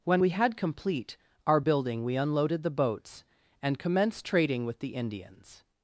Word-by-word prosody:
When 180 Hz, +1 st, +4 dB
we 185 Hz, 0 st, +5 dB
had 230 Hz, +5 st, +2 dB
complete 160 Hz, -, -3 dB, 0.3 s
our 155 Hz, 0 st, +5 dB
building 135 Hz, -6 st, 0 dB
we 125 Hz, +1 st, -1 dB
unloaded 150 Hz, +3 st, +1 dB
the 170 Hz, -, -1 dB
boats, 135 Hz, -7 st, -2 dB, 0.4 s
and 140 Hz, -1 st, -1 dB
commenced 195 Hz, +5 st, +1 dB
trading 150 Hz, -10 st, +2 dB
with 115 Hz, 0 st, -6 dB
the 135 Hz, -1 st, -7 dB
Indians. 100 Hz, -6 st, -9 dB
145 Hz, 165 wpm, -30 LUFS, 125-175 Hz, 0.4 s, we